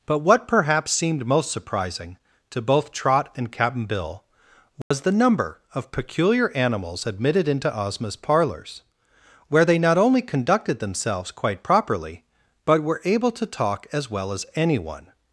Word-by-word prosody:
But 150 -1 0
what 220 +9 +5
perhaps 155 -9 +2
seemed 160 -7 0
most 140 +4 +1
surprising 90 -3 -6 0.3
to 125 - -6
both 140 +5 +1
Trot 135 +1 +1
and 120 -3 -6
Cap'n 120 0 -1
Bill 100 -3 -6 0.5
was 140 -1 -3
the 185 - +1
number 235 +2 +2
of - - -7
peculiar 220 +8 +1
animals 105 -10 -2
admitted 135 - 0
into 140 -2 0
Ozma's 100 0 -5
parlors, 150 +6 -1 0.7
where 155 +3 +6
they 170 0 +4
not 165 +1 +4
only 250 +5 +5
conducted 170 - 0
themselves 95 -2 -4
quite - - -4
properly 80 +2 0 0.4
but 155 0 +4
were 160 +1 -2
able 235 +6 +2
to 225 -1 -6
talk 100 - -4
as 145 -4 -4
well 100 -1 -5
as 95 -1 -5
anyone. 150 - -2
145 Hz, 155 wpm, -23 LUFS, 105-170 Hz, 0.7 s, where